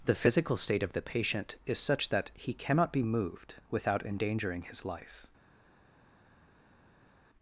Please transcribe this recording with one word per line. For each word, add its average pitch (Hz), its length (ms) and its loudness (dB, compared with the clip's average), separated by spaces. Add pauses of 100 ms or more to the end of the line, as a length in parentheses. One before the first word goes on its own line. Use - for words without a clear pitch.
The 110 100 4
physical 135 420 2
state 104 240 2
of 95 120 -2
the 85 80 -2
patient - 560 -2 (100)
is 120 100 0
such - 320 2
that 101 240 0
he - 220 -8
cannot 160 360 2
be 139 120 2
moved 110 520 -2 (140)
without 104 340 0
endangering 104 600 -2
his - 200 -6
life. - 440 -10 (2250)